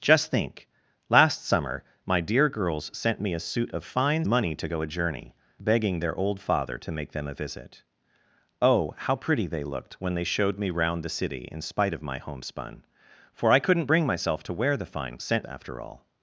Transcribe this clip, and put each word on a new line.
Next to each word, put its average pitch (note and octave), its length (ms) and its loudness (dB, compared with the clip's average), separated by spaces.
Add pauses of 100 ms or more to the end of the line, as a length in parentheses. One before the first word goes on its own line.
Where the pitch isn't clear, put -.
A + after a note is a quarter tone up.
"Just D3+ 300 4
think, - 360 -2 (420)
last C#3 360 6
summer D2 380 0 (240)
my F2+ 140 4
dear A#2 280 2
girls F2 420 -2
sent A2+ 300 -2
me G2 140 0
a E2 40 -2
suit - 320 -4
of E2+ 120 -4
fine D3 440 0
money G2+ 280 2
to - 120 -6
go D#2+ 140 -2
a D#2+ 60 0
journey, D2+ 480 -4 (240)
begging G#2+ 400 2
their E2 180 -2
old G2 220 0
father C2 400 0
to - 120 -8
make D#2 200 -6
them D2 160 -4
a C#2+ 80 -6
visit. - 480 -10 (760)
Oh, A2 380 4
how C3 180 0
pretty B2+ 300 0
they D#2 180 -4
looked - 380 -8
when F2+ 140 0
they F2 80 0
showed G2 340 0
me G2+ 140 0
round E2 320 0
the D#2+ 60 -6
city C#2 420 -4
in D#2+ 100 -8
spite G2 320 0
of D2+ 80 -6
my C#2 160 -6
homespun, B1+ 680 -10 (500)
for A2+ 180 2
I C3+ 80 8
couldn't E3 260 2
bring D#3 220 4
myself E2+ 360 0
to F#2 100 -6
wear C3 220 0
the G2 180 -8
fine B1 240 -6
sent, - 300 0
after C2 360 -10
all. G#1+ 240 -14 (180)